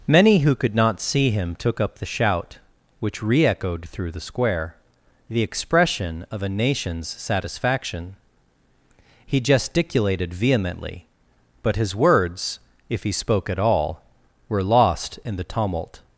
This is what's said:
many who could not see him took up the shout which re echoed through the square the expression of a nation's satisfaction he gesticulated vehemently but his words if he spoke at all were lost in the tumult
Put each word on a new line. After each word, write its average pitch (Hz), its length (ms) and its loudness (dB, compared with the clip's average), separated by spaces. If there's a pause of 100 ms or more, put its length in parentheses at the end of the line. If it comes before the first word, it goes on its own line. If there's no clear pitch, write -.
many 190 320 6
who 143 160 4
could 107 200 -2
not 113 240 4
see 139 320 0
him 87 240 -2
took - 240 -2
up 104 200 -2
the 98 60 -8
shout 98 520 -2 (420)
which 107 220 -6
re 120 240 2
echoed 90 440 -2
through 87 220 -6
the 82 80 -10
square 85 560 -4 (540)
the 117 120 0
expression 104 880 -2
of 101 120 -6
a 98 60 -4
nation's 98 580 -2
satisfaction 98 1080 -6 (1120)
he 135 140 0
gesticulated 113 920 0
vehemently 87 760 -2 (560)
but 104 140 2
his 101 180 -2
words 104 680 0 (280)
if 110 140 -4
he 107 100 -2
spoke - 360 -2
at 92 100 -4
all 80 460 0 (440)
were 101 140 0
lost 107 640 2
in 107 120 -6
the 87 60 -6
tumult 92 580 -4 (160)